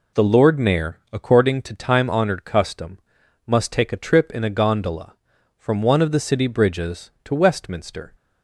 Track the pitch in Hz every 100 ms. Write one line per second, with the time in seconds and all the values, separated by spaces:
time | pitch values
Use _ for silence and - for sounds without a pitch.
0 | _ - 104 117 147 151 113 87 80 -
1 | _ - - 123 131 135 - 107 - 127
2 | 127 110 104 92 - 110 95 - 82 95
3 | _ _ _ _ - 117 - - 117 -
4 | - 165 156 113 110 101 107 107 92 82
5 | - _ _ _ _ _ - 104 113 147
6 | 160 151 - 135 131 117 101 87 85 87
7 | - _ - 143 185 - - 87 - 80
8 | 82 _ _ _